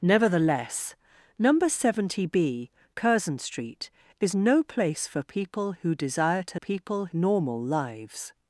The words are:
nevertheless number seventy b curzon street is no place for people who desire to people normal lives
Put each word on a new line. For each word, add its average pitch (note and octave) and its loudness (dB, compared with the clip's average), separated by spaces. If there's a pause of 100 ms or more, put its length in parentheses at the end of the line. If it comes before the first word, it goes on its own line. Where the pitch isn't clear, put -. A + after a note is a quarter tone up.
nevertheless F3 2 (420)
number D#4 4
seventy G#3 0
b C#3+ 0 (240)
curzon A3 2
street - -10 (280)
is G3 2
no A#3+ 4
place E3+ -2
for - -6
people G3+ -6 (100)
who E3 0
desire D#3+ 0
to F3 -10
people G3 -6
normal E3 0
lives A#2+ -6 (180)